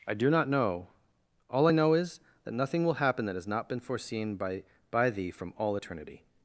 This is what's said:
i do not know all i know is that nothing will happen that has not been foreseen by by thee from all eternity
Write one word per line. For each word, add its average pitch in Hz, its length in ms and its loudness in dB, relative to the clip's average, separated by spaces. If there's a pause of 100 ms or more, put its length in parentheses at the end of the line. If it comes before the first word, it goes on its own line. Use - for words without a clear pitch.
i 104 60 -4
do 113 160 2
not 151 200 2
know 101 380 0 (600)
all 139 180 4
i 165 60 6
know 160 220 6
is 170 260 -2 (240)
that 110 100 -8
nothing 139 320 0
will 165 80 2
happen 127 320 2
that 98 80 -2
has 90 140 -6
not 107 200 -4
been 123 120 -4
foreseen 110 560 -6
by 95 260 -6 (280)
by 120 200 2
thee 95 200 -4
from 87 280 -12
all 104 180 -2
eternity 78 520 -10 (200)